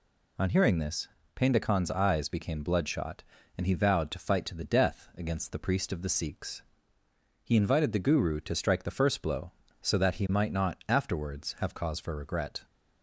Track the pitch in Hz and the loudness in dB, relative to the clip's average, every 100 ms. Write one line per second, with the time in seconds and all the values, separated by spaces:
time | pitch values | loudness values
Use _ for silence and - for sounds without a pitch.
0 | _ _ _ - 95 170 160 85 76 - | _ _ _ -2 2 4 4 2 0 -4
1 | - _ _ - 131 117 - 98 85 90 | -10 _ _ 0 2 2 2 0 0 2
2 | 98 80 73 85 - 78 76 87 76 - | 2 2 0 -4 -4 -4 0 0 0 -6
3 | 80 - - - _ - 90 85 101 90 | -6 -10 -18 -20 _ -4 -2 2 4 2
4 | 76 92 - 98 - 85 78 117 104 - | 0 -6 -2 -2 -2 -8 0 2 2 0
5 | - - 82 82 - 87 - 92 - 87 | -20 -8 -4 -4 -6 -6 -2 -2 -2 -4
6 | 92 - 76 - - - _ _ _ _ | -2 -2 -4 -6 -12 -14 _ _ _ _
7 | _ _ _ _ _ 113 101 147 143 101 | _ _ _ _ _ 4 4 4 2 2
8 | 101 156 87 76 - 85 - 90 - - | 2 4 2 0 -2 -2 2 0 -2 0
9 | 139 - 80 67 90 _ _ _ - 98 | 0 0 -2 -4 -6 _ _ _ -2 2
10 | 95 - 95 98 104 92 95 - - 123 | 2 2 0 0 0 0 -2 -4 0 0
11 | - 82 73 71 - - 92 - 82 78 | 0 -4 -4 -8 -10 -6 -6 -4 -4 -4
12 | - 76 71 85 73 - - _ _ _ | -6 -8 -4 -4 -4 -10 -18 _ _ _